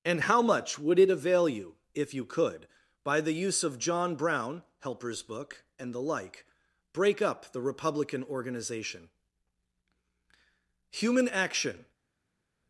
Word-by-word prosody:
And 170 -2 +1
how 235 +9 +6
much 210 -9 +2
would 165 +5 +2
it 190 0 +10
avail 180 -1 +4
you, 110 -9 -7 0.2
if 145 -1 -4
you 130 -2 -5
could, - - -2 0.4
by 145 +2 +2
the 160 0 0
use 180 +2 +1
of 140 -7 -3
John 175 +3 0
Brown, 150 -1 -2 0.2
Helper's 120 -4 -7
Book, 115 +6 -12 0.2
and 125 -2 -8
the 120 +1 -7
like, 140 -10 -5 0.5
break 200 +5 +2
up 205 - -2
the 125 - -7
Republican 145 0 -2
organization? 120 - -7 1.8
Human 245 +3 +3
action 190 -5 0
150 Hz, 130 wpm, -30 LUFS, 125-175 Hz, 1.8 s, it